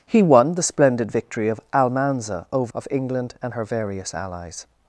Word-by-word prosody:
He 225 Hz, -3 st, +5 dB
won 150 Hz, 0 st, +7 dB
the 180 Hz, -, -2 dB
splendid 125 Hz, -9 st, +3 dB
victory 110 Hz, -1 st, -3 dB
of 110 Hz, -, -4 dB
Almanza 130 Hz, -4 st, 0 dB
over 125 Hz, -3 st, -2 dB
of -, -, -9 dB
England 130 Hz, -2 st, -4 dB
and 125 Hz, -1 st, -7 dB
her 115 Hz, -2 st, -5 dB
various 100 Hz, -4 st, -6 dB
allies. 85 Hz, -3 st, -10 dB
120 Hz, 170 wpm, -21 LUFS, 110-135 Hz, -, won